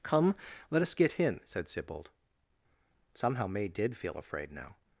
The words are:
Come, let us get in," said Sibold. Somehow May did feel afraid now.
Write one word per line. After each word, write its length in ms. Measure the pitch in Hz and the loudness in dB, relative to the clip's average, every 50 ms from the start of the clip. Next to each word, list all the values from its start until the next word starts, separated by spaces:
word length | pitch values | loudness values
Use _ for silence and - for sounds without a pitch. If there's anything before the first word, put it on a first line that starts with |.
| - | 0
Come, 320 | - 151 156 165 190 202 - - - - - - _ | 4 4 6 6 4 2 0 -8 -16 -16 -18 -10 _
let 120 | 151 160 | 0 2
us 120 | 175 - - | 2 2 4
get 260 | - 170 147 - - | 4 4 4 4 2
in," 200 | 175 139 90 - - | 2 2 2 -2 -8
said 220 | - - 92 82 | -6 -6 -4 -4
Sibold. 420 | - - 87 82 - 78 76 - - _ _ _ _ _ _ _ _ _ _ _ _ _ _ _ _ _ _ _ _ _ | -2 -4 -6 -4 -6 -8 -10 -10 -12 _ _ _ _ _ _ _ _ _ _ _ _ _ _ _ _ _ _ _ _ _
Somehow 340 | - - 123 127 123 110 | -2 0 0 0 0 -2
May 200 | 95 95 104 104 | -2 0 -2 -2
did 300 | 95 85 - 107 123 120 | -2 0 0 0 0 -2
feel 160 | - - 87 - | -4 -6 -6 -6
afraid 380 | 78 - - - 73 73 71 | -6 -8 -6 -8 -8 -6 -8
now. 240 | 73 67 65 67 - _ _ _ _ _ | -10 -14 -14 -14 -16 _ _ _ _ _